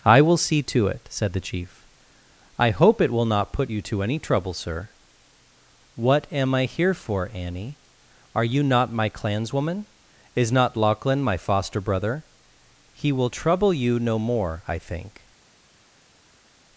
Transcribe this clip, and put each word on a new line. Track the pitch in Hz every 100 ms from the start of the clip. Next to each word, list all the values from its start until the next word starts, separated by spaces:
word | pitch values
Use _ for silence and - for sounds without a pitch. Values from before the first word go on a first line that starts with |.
"I | 110 120
will | 156 170
see | - 151
to | 139 123 98
it," | 101 -
said | - 104
the | 92
chief. | - 90 90 - - _ _ _ _ _ - -
"I | 120
hope | 101 180 220
it | 156
will | 117 113
not | 104 98
put | - 135
you | 107
to | - 104
any | 101 151
trouble, | - 113 92
sir!" | 85 - 82 101 _ _ _ _ _ _ _ _ _ _ -
"What | 117 147 -
am | 143 131
I | 131 131
here | - 180
for, | 180 - 98 90
Annie! | 92 87 90 113 147 _ _ _ _ _
Are | 113
you | 117 135
not | 143 123 123
my | 113 107
clanswoman! | - 110 104 113 139 151 190 208 _ _ _ _ -
Is | 117
not | 131 123 117
Lachlan | 107 107 135 139
my | 131 92
foster | - 98 - 110
brother! | 95 95 104 143 - _ _ _ _ _ _
He | - 147
will | 131 123
trouble | - 160 185 202
you | 160 120 120
no | 117 110
more, | 110 120 90 82 -
I | 82
think." | - 87 95 - _ _ _ _ _ _ _ _ _ _ _ _ _ _ _